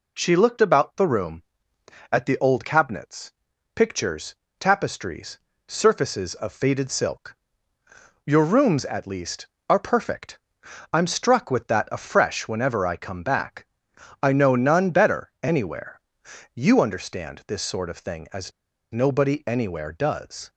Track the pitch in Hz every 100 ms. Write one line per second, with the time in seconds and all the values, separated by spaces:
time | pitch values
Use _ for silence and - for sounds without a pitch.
0 | _ - - 175 233 - 202 143 - -
1 | 190 113 85 85 _ _ _ _ _ -
2 | - 131 - 131 135 123 - 156 147 95
3 | - - - _ _ _ _ - 226 -
4 | 101 78 - _ _ _ 190 196 139 -
5 | 95 73 - - _ _ _ - 220 208
6 | 135 107 90 - 107 - 135 135 131 -
7 | 101 - - _ _ _ _ _ _ -
8 | _ _ - 151 156 233 277 147 - 101
9 | 95 95 85 - - _ - 196 - 240
10 | - - - - _ _ - - - 156
11 | 175 - - 247 - 123 - 110 - -
12 | - 202 98 - - 110 131 113 90 85
13 | - 90 87 127 71 - _ _ _ _
14 | - - 139 139 139 127 135 170 190 165
15 | 202 80 - _ 139 165 92 73 - -
16 | _ _ - - - - 151 247 127 92
17 | - 95 78 71 - 104 - 95 87 82
18 | - 82 82 98 92 _ _ _ _ 117
19 | 139 131 139 143 - 123 104 82 76 85
20 | 147 95 - - -